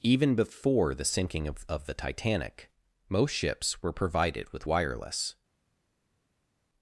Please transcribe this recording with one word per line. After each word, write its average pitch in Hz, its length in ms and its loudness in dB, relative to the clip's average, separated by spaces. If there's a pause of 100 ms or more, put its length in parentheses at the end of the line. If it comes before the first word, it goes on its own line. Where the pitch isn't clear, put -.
Even 131 300 6
before 107 600 2
the 69 100 -4
sinking 85 420 0
of - 200 -8
of 73 180 -4
the 76 80 -6
Titanic, 71 800 -4 (380)
most 110 240 2
ships - 500 -4
were 87 80 -2
provided 82 600 0
with - 140 -8
wireless. 76 720 -2 (1500)